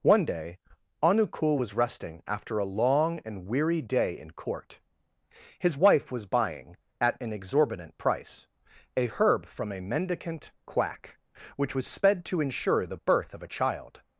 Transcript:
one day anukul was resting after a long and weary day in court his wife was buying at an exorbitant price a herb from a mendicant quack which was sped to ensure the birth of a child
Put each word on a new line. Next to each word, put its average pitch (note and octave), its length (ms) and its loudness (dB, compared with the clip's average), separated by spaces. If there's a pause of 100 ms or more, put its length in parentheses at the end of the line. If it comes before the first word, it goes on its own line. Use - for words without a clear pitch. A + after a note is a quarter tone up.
one F#3 220 6
day E2+ 320 -6 (460)
anukul E3 560 2
was A2+ 160 -2
resting G2+ 520 -2
after G#2+ 320 -4
a G#2 80 0
long C3+ 600 0
and G2+ 200 -10
weary D#3 360 0
day G#2+ 360 0
in F#2 140 -14
court - 480 -8 (800)
his D#3+ 180 0
wife E3 320 6
was A#2+ 160 -4
buying F2 520 -2 (240)
at A#2+ 200 2
an A2+ 120 -4
exorbitant G2+ 640 0
price - 500 -4 (480)
a B2 120 2
herb B2+ 420 2
from G#2+ 240 -6
a F#2+ 100 -6
mendicant E3 720 -4 (160)
quack - 500 -4 (380)
which C#3 200 -4
was C3 140 -2
sped G3 380 2
to E3+ 160 0
ensure C3+ 440 0
the F2+ 120 -8
birth C#3 360 0
of E2 80 -14
a E2+ 60 -12
child E2+ 540 -4 (180)